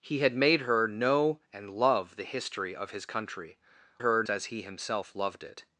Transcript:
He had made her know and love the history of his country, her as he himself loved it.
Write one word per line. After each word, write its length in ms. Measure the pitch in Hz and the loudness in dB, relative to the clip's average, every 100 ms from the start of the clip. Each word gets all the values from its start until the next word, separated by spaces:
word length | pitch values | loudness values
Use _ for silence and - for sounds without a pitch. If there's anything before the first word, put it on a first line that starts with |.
He 180 | - 143 | -4 2
had 140 | 139 | 2
made 280 | 120 143 160 | 4 4 4
her 260 | 123 113 113 | 4 2 2
know 520 | 107 123 143 151 156 _ | 2 2 4 2 0 _
and 160 | 101 101 | -14 -10
love 460 | 98 131 113 90 | 2 4 4 0
the 80 | - | -10
history 520 | 95 131 - - 92 | -8 -6 -6 -6 -6
of 140 | 73 98 | -6 -8
his 160 | 104 | -8
country, 520 | - 113 107 - 82 - _ - _ _ | -6 -6 -6 -10 -12 -18 _ -20 _ _
her 260 | 120 113 110 | 2 2 2
as 180 | 101 - | -2 -4
he 160 | 113 | -10
himself 520 | 98 95 - 107 - | -10 -10 -6 -6 -6
loved 300 | 98 98 87 | -4 -4 -4
it. 200 | - - - | -16 -16 -20